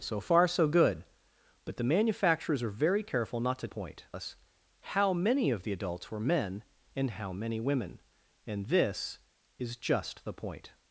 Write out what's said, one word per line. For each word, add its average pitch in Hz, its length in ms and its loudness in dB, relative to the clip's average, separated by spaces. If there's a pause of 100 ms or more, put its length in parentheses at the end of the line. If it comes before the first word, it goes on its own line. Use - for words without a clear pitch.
So 107 180 -4
far, 170 280 6
so 170 200 4
good. 143 380 4 (580)
But - 140 -8
the 120 60 -2
manufacturers 165 800 2
are 113 60 -2
very 160 340 0
careful 120 360 -2
not 123 200 0
to 120 80 -6
point - 440 -10
us, - 240 -10 (460)
how 196 320 0
many 196 380 2
of 98 120 0
the 104 100 -2
adults 87 380 -6
were 107 80 -6
men 110 440 0 (320)
and 135 160 0
how 95 220 -6
many 110 260 -2
women. 117 420 -2 (440)
And 104 220 -4
this 127 520 0 (400)
is 117 180 -6
just - 480 -2
the 104 80 -6
point. 87 400 -10 (180)